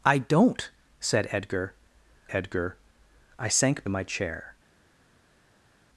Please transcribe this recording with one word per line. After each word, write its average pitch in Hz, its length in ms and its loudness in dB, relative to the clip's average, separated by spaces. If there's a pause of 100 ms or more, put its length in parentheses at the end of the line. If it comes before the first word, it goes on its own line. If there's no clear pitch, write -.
"I 139 140 4
don't!" 156 520 4 (300)
said 104 320 0
Edgar 98 420 -4 (580)
Edgar. 92 440 -4 (640)
I 110 100 -6
sank 135 400 0
my 98 140 -2
chair. 85 520 -8 (1400)